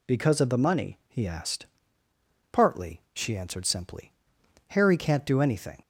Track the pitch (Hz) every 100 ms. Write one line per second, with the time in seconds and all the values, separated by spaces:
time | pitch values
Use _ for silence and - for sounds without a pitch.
0 | - 120 156 151 131 123 147 175 101 -
1 | _ - 95 82 - - - _ _ _
2 | _ _ _ _ _ - 220 - 90 82
3 | _ - - 104 90 92 90 95 90 -
4 | - _ _ _ _ _ _ 202 202 175
5 | - 143 143 131 143 107 - -